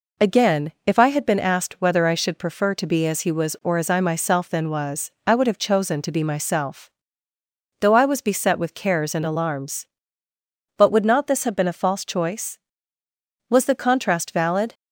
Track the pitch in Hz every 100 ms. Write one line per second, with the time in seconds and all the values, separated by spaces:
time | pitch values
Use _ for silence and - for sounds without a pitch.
0 | _ _ 214 240 233 151 151 _ - 202
1 | 254 285 240 196 185 180 - - 180 175
2 | 165 165 - 165 170 - 196 196 156 165
3 | 160 156 175 160 156 - 175 170 160 185
4 | 180 165 - 180 180 170 160 151 143 147
5 | - _ - 240 247 196 - 196 190 151
6 | 151 156 156 151 - 165 139 - - _
7 | _ _ _ _ _ _ _ _ 208 226
8 | 277 277 - 196 202 170 170 - 202 170
9 | 151 165 160 156 165 139 139 - - _
10 | _ _ _ _ _ _ _ _ 208 214
11 | 214 254 285 269 240 196 180 175 185 190
12 | - 185 165 214 - - _ _ _ _
13 | _ _ _ _ _ 247 262 262 247 254
14 | - 170 - 175 165 185 226 - _